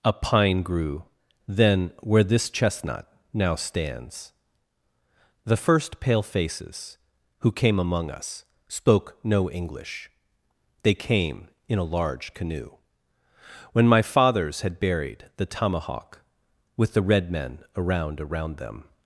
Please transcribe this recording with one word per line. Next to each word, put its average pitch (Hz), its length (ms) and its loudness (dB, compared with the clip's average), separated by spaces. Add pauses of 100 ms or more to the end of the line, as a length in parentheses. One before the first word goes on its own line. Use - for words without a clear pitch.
"A 113 100 2
pine 95 500 2
grew 82 400 -4 (440)
then 98 520 2
where 107 240 4
this 110 260 2
chestnut - 580 -2 (260)
now 92 200 2
stands. 69 800 -6 (1120)
The 110 120 2
first - 420 0
pale 113 240 2
faces - 720 -6 (420)
who 117 120 2
came 107 280 2
among 87 300 -2
us - 360 -14 (220)
spoke - 560 0
no 101 280 0
English. - 580 -10 (720)
They 104 140 4
came 90 540 -2 (180)
in 117 100 0
a 85 140 0
large 78 420 -2
canoe, 78 460 -8 (960)
when 117 140 6
my 113 140 8
fathers 110 600 2
had 87 180 -6
buried 78 580 -4
the 98 80 -2
tomahawk - 760 -6 (540)
with 113 180 0
the 104 100 2
red 92 260 2
men 71 340 -6 (120)
around 87 440 -2
around 80 380 -6
them. 55 280 -12 (200)